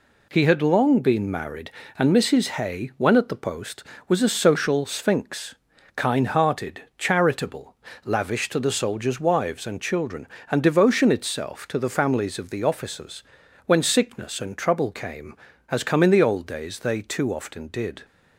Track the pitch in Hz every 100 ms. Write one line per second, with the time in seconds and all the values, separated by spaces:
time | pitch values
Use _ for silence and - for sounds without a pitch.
0 | _ _ _ 165 151 160 151 185 277 247
1 | 131 113 98 90 76 78 82 - - -
2 | 135 214 233 269 - - 107 90 131 _
3 | 131 240 233 - - 82 98 - - -
4 | _ 185 247 - 175 156 - 143 139 -
5 | - 170 - - - - _ _ _ -
6 | 127 127 123 160 156 139 85 - - -
7 | - 180 175 - 107 - - _ - -
8 | - 107 92 87 - 131 131 - 110 107
9 | 120 127 160 170 90 78 117 101 - 180
10 | 143 82 65 - - 143 156 156 220 -
11 | 247 131 - - - - - 139 123 -
12 | 139 123 101 104 90 101 123 - 113 -
13 | 78 - _ _ _ _ - 170 - -
14 | 240 - 90 - 98 101 - 170 123 -
15 | 101 73 76 - - _ _ 123 - 151
16 | 180 196 131 98 85 78 80 98 120 113
17 | 104 - 135 80 - - 80 120 107 69
18 | - _ _